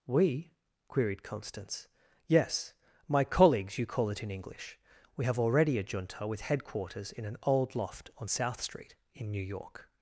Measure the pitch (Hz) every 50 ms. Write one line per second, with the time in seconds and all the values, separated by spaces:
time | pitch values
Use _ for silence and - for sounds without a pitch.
0 | _ - 123 147 190 170 123 143 170 - _ _ _ _ _ _ _ _ - 139
1 | 120 104 98 95 - - 107 104 107 - - 107 98 - - - - _ _ _
2 | _ _ _ _ _ - 160 160 131 - - - - - _ _ _ _ _ _
3 | _ - 143 139 135 - - - 185 170 131 104 95 98 - - 120 - - -
4 | 117 104 107 - 113 104 98 95 - - - - - - - _ _ _ - -
5 | - _ _ - 123 123 120 123 117 117 120 147 160 151 131 107 98 - - 98
6 | 92 92 - - 104 107 110 104 - - 147 139 - - - 110 95 - - 110
7 | 101 - - - 110 104 95 - - 139 135 135 131 - - 117 101 - - -
8 | - - _ - 113 98 - - 123 120 120 - - - - - - - - _
9 | _ _ _ - 117 104 104 98 95 95 101 - - - _ - - _ _ _